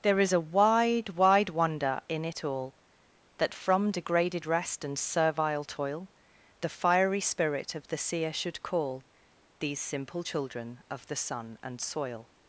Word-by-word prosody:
There 200 -2 +5
is 195 -2 +4
a 180 - +6
wide, 220 +7 +4
wide 190 +2 +6
wonder 155 -6 0
in 160 0 -3
it 165 0 -6
all, 135 -2 -4 0.6
That - - +1
from 190 +2 +2
degraded 175 -1 0
rest 165 +1 -1
and 140 -1 -5
servile 155 -2 +1
toil 145 +5 -6 0.5
The 170 - -2
fiery 190 +4 +3
spirit 155 -5 0
of 155 - -10
the 160 - -3
seer 160 +1 -2
should 175 0 -4
call 135 -7 -3 0.6
These 145 -2 -3
simple 145 +4 -5
children 125 -7 -6
of 140 -2 -9
the 150 - -6
sun 115 -2 -5
and 125 -2 -9
soil. 120 -6 -5
160 Hz, 155 wpm, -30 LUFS, 140-180 Hz, 0.6 s, a